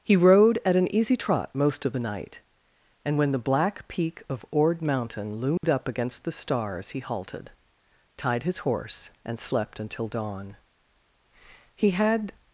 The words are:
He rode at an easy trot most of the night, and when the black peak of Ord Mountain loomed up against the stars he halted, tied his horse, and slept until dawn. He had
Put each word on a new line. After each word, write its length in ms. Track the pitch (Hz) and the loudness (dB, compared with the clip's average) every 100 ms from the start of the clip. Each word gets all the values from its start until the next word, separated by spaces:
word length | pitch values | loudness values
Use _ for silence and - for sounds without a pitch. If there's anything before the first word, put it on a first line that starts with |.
He 120 | - | 4
rode 440 | 196 180 196 220 226 | 6 8 8 6 4
at 100 | 190 | 2
an 180 | 180 185 | 2 4
easy 220 | 214 226 | 2 2
trot 380 | 254 - 147 78 | 0 2 0 0
most 320 | 135 147 - | 0 0 2
of 80 | 131 | -2
the 80 | 123 | -2
night, 420 | 117 101 - - _ _ _ _ _ _ | -4 -4 -8 -14 _ _ _ _ _ _
and 140 | 147 147 | -2 0
when 140 | 143 | 2
the 140 | 135 123 | 0 0
black 420 | 135 185 - - | 2 0 -4 -10
peak 360 | - 165 - - | -4 -4 -6 -10
of 160 | 131 - | -10 -2
Ord 320 | 151 156 170 | 2 2 0
Mountain 540 | 160 135 113 - 104 107 | -2 -2 -4 -6 -8 -4
loomed 320 | 127 170 165 | -2 0 0
up 200 | 135 - | 0 -2
against 360 | 120 120 - | -4 -4 -4
the 80 | - | -10
stars 580 | - - 131 104 90 - | -8 -4 -2 -2 -6 -8
he 100 | 139 | -10
halted, 520 | 120 110 95 - - _ _ _ _ _ _ - | -6 -8 -6 -12 -14 _ _ _ _ _ _ -6
tied 280 | 131 120 | -2 -2
his 160 | 143 - | -2 -2
horse, 500 | 143 107 113 - - _ - | -2 -2 -4 -10 -10 _ -10
and 120 | 117 | -8
slept 420 | - 123 107 - | -2 -2 -4 -8
until 280 | 107 - 113 | -10 -6 -6
dawn. 480 | 117 107 98 98 95 _ _ _ _ _ _ _ _ - - _ _ | -6 -6 -8 -12 -18 _ _ _ _ _ _ _ _ -20 -20 _ _
He 160 | 208 | 2
had 420 | 180 214 226 208 - _ | 4 0 0 -4 -12 _